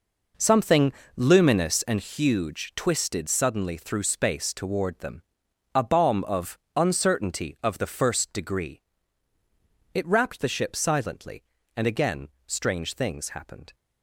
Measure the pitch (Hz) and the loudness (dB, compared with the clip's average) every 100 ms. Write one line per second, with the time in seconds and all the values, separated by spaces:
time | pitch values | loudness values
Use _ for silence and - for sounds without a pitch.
0 | _ _ _ _ - 220 - 156 139 - | _ _ _ _ 4 4 6 4 4 0
1 | - - 123 185 160 101 80 - - 104 | -16 -2 6 8 8 4 2 -2 -2 -4
2 | - - 147 107 78 - - - 180 160 | -4 0 2 2 -2 -8 -12 -4 -2 -2
3 | - 90 76 - 131 110 92 82 - 107 | -2 -6 -4 0 0 0 -4 -6 -4 -2
4 | 98 - 113 73 - - 95 101 95 85 | -2 0 -2 -2 -6 -6 -4 -2 -4 -4
5 | 71 60 _ _ _ _ _ 131 120 165 | -12 -14 _ _ _ _ _ -2 2 4
6 | 160 104 - 95 85 - _ - 175 180 | 4 2 0 -4 -4 -14 _ 0 0 2
7 | 190 185 98 - 78 - 113 95 101 - | 2 0 -2 -6 -10 -4 -4 -2 -6 0
8 | 127 - - - 82 95 78 - _ _ | 0 0 -4 -6 -4 -4 -4 -12 _ _
9 | _ _ _ _ _ _ _ _ _ 185 | _ _ _ _ _ _ _ _ _ -6
10 | 175 214 247 - 139 - 120 - - 151 | 0 0 0 -2 -4 -2 -4 -2 0 0
11 | 101 - - - _ _ _ - 113 113 | -2 -10 -14 -16 _ _ _ -2 -2 0
12 | 139 73 69 _ - - 123 90 80 - | -2 -2 -10 _ -10 -4 -2 -2 -6 -4
13 | 120 71 - 76 - - - _ _ _ | -6 -4 -10 -12 -14 -18 -20 _ _ _